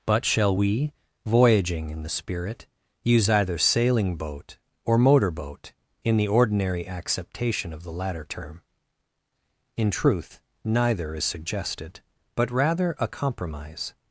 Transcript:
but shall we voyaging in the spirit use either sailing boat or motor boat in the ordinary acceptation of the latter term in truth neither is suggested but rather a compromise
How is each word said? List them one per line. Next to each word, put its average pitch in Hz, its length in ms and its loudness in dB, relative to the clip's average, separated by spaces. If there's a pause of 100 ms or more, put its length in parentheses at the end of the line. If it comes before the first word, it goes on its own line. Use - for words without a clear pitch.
but 110 200 2
shall 101 300 2
we 101 400 0 (320)
voyaging 101 640 4
in 78 140 -6
the 73 60 -8
spirit 90 580 -8 (360)
use 117 260 4
either 98 280 2
sailing 117 580 2
boat 76 420 -10 (280)
or 117 120 4
motor 123 340 6
boat 76 420 -10 (320)
in 113 120 2
the 107 120 2
ordinary 101 580 2
acceptation 90 880 -6
of 82 100 -12
the 87 80 -10
latter 85 340 -6
term 82 380 -12 (1120)
in 107 140 0
truth 98 500 0 (220)
neither 110 500 0
is 78 120 -4
suggested - 760 -8 (340)
but 120 160 0
rather 160 480 0
a 113 80 0
compromise 78 880 -6 (160)